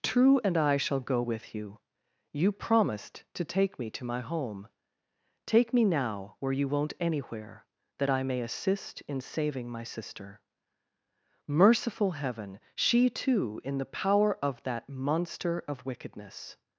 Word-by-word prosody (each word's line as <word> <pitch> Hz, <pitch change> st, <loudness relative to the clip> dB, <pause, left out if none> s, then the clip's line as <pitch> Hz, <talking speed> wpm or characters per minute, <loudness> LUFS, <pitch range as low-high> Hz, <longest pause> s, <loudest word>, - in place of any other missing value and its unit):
"True 265 Hz, +2 st, +6 dB
and 185 Hz, -5 st, +2 dB
I 145 Hz, -3 st, +4 dB
shall 140 Hz, 0 st, 0 dB
go 125 Hz, -1 st, 0 dB
with 115 Hz, -2 st, -4 dB
you. 105 Hz, -1 st, -8 dB, 0.5 s
You 175 Hz, +8 st, +2 dB
promised 205 Hz, -, 0 dB
to 175 Hz, -, -3 dB
take 195 Hz, +3 st, 0 dB
me 120 Hz, -4 st, -5 dB
to -, -, -8 dB
my 120 Hz, 0 st, -3 dB
home! 120 Hz, -10 st, -5 dB, 0.8 s
Take 230 Hz, +1 st, +4 dB
me 240 Hz, -2 st, +6 dB
now 110 Hz, -, -1 dB
where 135 Hz, -1 st, -1 dB
you 140 Hz, +1 st, 0 dB
won't 145 Hz, +2 st, -1 dB
anywhere 115 Hz, -10 st, -4 dB, 0.3 s
that 140 Hz, 0 st, 0 dB
I 130 Hz, -1 st, +2 dB
may 130 Hz, -1 st, -1 dB
assist 190 Hz, -, -3 dB
in 140 Hz, -2 st, -3 dB
saving 135 Hz, -3 st, -3 dB
my 115 Hz, -1 st, -7 dB
sister. 105 Hz, -3 st, -11 dB, 1.1 s
Merciful 205 Hz, +5 st, +5 dB
heaven! 115 Hz, -, -6 dB, 0.2 s
She, 245 Hz, +1 st, +5 dB
too, 220 Hz, -, 0 dB
in 140 Hz, +1 st, -3 dB
the 135 Hz, -, -2 dB
power 205 Hz, +8 st, +2 dB
of 140 Hz, -4 st, -2 dB
that 120 Hz, -3 st, -4 dB
monster 165 Hz, +5 st, -2 dB
of 135 Hz, -4 st, -7 dB
wickedness!" 105 Hz, -6 st, -10 dB
140 Hz, 150 wpm, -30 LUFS, 120-185 Hz, 1.1 s, True